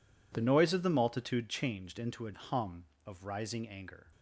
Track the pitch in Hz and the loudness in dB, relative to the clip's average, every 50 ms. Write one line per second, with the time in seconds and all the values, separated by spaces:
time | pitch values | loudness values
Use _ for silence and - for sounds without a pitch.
0 | _ _ - - _ _ - 117 113 123 135 151 170 165 180 185 175 185 165 131 | _ _ -20 -20 _ _ -2 0 4 6 8 8 8 6 4 2 2 4 4 4
1 | 117 117 - 131 117 - 131 120 117 107 - - - 131 107 95 95 87 - - | 4 4 2 -2 -2 0 0 0 0 -2 -4 -2 -2 -2 -2 -4 -8 -10 -10 -6
2 | 117 120 113 - 117 107 95 95 - - 147 127 110 92 85 85 85 _ _ _ | -6 -6 -4 -6 -10 -10 -10 -12 -6 -2 0 0 0 -2 -6 -12 -14 _ _ _
3 | _ 107 98 87 92 101 101 104 113 107 113 117 113 104 101 98 95 85 - - | _ -14 -14 -10 -8 -6 -4 -4 -4 -4 -4 -6 -6 -8 -10 -12 -14 -14 -16 -18
4 | - - - - | -20 -20 -20 -20